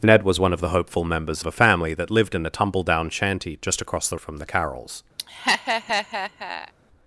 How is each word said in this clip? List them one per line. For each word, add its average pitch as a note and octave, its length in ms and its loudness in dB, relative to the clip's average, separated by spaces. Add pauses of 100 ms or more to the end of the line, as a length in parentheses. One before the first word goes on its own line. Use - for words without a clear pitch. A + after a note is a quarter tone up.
Ned A2 200 8
was F#2 160 4
one F#2 120 4
of E2 100 -2
the E2+ 80 -2
hopeful F2 340 0
members D#2+ 420 -2
a E2 60 -2
family F2+ 420 4
that E2 160 -4
lived A2 260 2
in E2 120 -2
a D#2+ 40 -4
tumble F#2+ 320 0
down E2 280 0
shanty F2+ 500 -4
just - 180 -4
across - 300 -6
the E2+ 120 -6
from D#2 180 -14
the C#2+ 100 -12
Carrolls. C#2 560 -4 (2000)